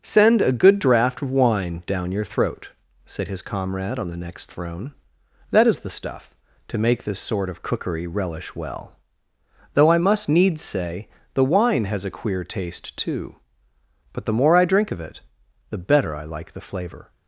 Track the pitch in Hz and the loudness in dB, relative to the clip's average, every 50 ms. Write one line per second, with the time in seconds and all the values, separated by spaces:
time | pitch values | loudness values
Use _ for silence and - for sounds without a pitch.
0 | - - - 214 208 226 240 220 - 123 127 113 - 190 202 202 - 131 120 113 | -10 4 4 6 6 6 6 4 2 2 2 6 6 6 6 6 4 4 4 4
1 | 117 131 - - 143 127 131 135 127 120 110 101 92 87 85 85 - - 98 92 | 4 2 0 -4 -6 -2 2 4 4 4 4 2 0 -2 -4 -6 -4 -2 -2 -2
2 | 87 90 95 104 104 - - - 110 85 - - - - _ _ _ _ _ _ | -2 -2 -2 -4 -4 -4 0 0 0 0 -2 -8 -16 -20 _ _ _ _ _ _
3 | _ - - - 95 101 98 90 - - 110 98 92 95 95 95 95 98 127 131 | _ -12 -6 -6 -4 -4 -6 -8 -8 -6 -6 -4 -4 -4 -4 -4 -4 -4 -6 -6
4 | 101 87 85 85 87 87 - - - - - - 87 85 85 87 107 143 - _ | -6 -6 -6 -8 -8 -10 -10 -12 -14 -12 -10 -10 -8 -8 -8 -8 -10 -12 -12 _
5 | _ _ _ _ _ _ _ _ - _ - 208 233 240 170 - - 98 - - | _ _ _ _ _ _ _ _ -10 _ 2 4 4 4 2 0 -4 -8 -8 -6
6 | - 78 62 - - _ _ _ _ _ _ _ _ - - 104 110 117 123 117 | -8 -10 -10 -10 -18 _ _ _ _ _ _ _ _ -6 -4 0 2 2 2 0
7 | - 107 101 - - - 113 101 98 90 85 - - - 123 - - 95 85 80 | -2 -6 -6 -4 -4 -4 -2 -2 -2 -4 -6 -10 -6 -6 -6 -4 -4 -6 -4 -4
8 | 87 85 85 101 95 87 80 80 - - - 82 80 71 57 - - - - _ | -6 -4 -4 -4 -4 -4 -6 -8 -10 -12 -10 -8 -8 -8 -8 -10 -12 -16 -20 _
9 | _ _ _ _ _ _ _ _ _ _ _ _ - _ _ 143 151 156 170 170 | _ _ _ _ _ _ _ _ _ _ _ _ -20 _ _ 4 6 6 6 4
10 | 170 190 214 202 - - 147 170 185 196 165 156 - - - 98 87 85 85 95 | 4 2 2 2 2 2 4 4 4 4 2 -2 -6 -4 -4 -4 -4 -4 -6 -8
11 | - _ _ _ _ _ _ 135 135 131 160 196 233 247 202 131 107 92 110 98 | -10 _ _ _ _ _ _ 0 2 4 4 2 2 2 2 0 0 0 -2 -4
12 | 92 98 - - - 110 95 92 85 - - 107 90 85 - - - - _ - | -4 -6 -8 -4 -4 -2 -2 -2 -4 -6 -6 -6 -4 -4 -6 -10 -12 -12 _ -8
13 | - 175 151 107 80 - - _ _ _ _ _ _ _ _ _ _ _ _ _ | -6 -4 -4 -4 -6 -8 -12 _ _ _ _ _ _ _ _ _ _ _ _ _
14 | _ _ - 123 - - 110 113 135 151 170 180 185 170 185 202 214 - 107 85 | _ _ -10 -6 -4 -2 0 2 4 4 6 4 4 4 2 0 2 0 -4 -6
15 | 82 80 - - - _ _ _ _ _ _ _ _ _ - 95 90 - 143 147 | -6 -12 -12 -18 -20 _ _ _ _ _ _ _ _ _ -10 -10 0 2 2 2
16 | 110 85 76 73 78 80 80 78 82 - _ 90 - - - 92 90 85 - - | 2 0 -4 -6 -6 -8 -8 -8 -10 -10 _ -16 -12 -8 -6 -6 -6 -8 -10 -14
17 | - _ _ _ _ | -20 _ _ _ _